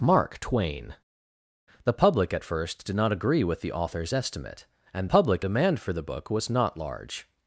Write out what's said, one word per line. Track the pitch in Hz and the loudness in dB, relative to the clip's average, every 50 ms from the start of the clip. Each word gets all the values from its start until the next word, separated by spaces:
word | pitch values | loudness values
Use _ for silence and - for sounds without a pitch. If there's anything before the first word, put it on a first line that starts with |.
| 117 | 4
MARK | 143 185 151 82 - - - | 6 4 4 4 0 -6 -12
TWAIN." | - - 127 117 92 80 71 67 58 53 - _ _ _ _ _ _ _ _ _ _ _ _ _ _ _ _ _ - | -4 -2 0 0 0 0 -2 -6 -10 -12 -16 _ _ _ _ _ _ _ _ _ _ _ _ _ _ _ _ _ -2
The | 123 117 | -2 2
public | - 170 202 170 113 92 - - | 6 4 6 6 4 2 2 0
at | - - | -4 -2
first | - 85 80 82 - - - - | -2 -2 -2 -2 -4 -6 -10 -6
did | - 95 | -2 0
not | 104 110 110 | 2 2 2
agree | 104 90 101 117 156 165 104 | 2 0 2 2 2 2 2
with | 85 82 - | 2 0 -2
the | - 82 | -4 -6
author's | - 82 85 - - 85 82 82 | -2 -2 -4 -2 -2 -4 -4 -2
estimate, | - 131 127 - - 80 65 50 - - - _ _ _ _ _ - | -2 -2 -2 -4 -8 -8 -10 -10 -12 -14 -18 _ _ _ _ _ -6
and | 95 95 | -6 -2
public | 87 - 202 185 123 92 87 - | 4 4 4 6 4 2 2 0
demand | 95 101 120 165 196 165 117 | -2 0 2 2 2 0 -2
for | - - | -4 -4
the | 87 85 | -4 -4
book | 73 69 65 71 - - | -4 -6 -8 -8 -4 -4
was | 107 110 - - | -4 -4 -2 -2
not | 117 123 117 - - | 0 0 0 0 -2
large. | 80 78 71 62 53 53 58 - - - _ _ _ _ | -6 -6 -6 -6 -8 -10 -12 -14 -14 -16 _ _ _ _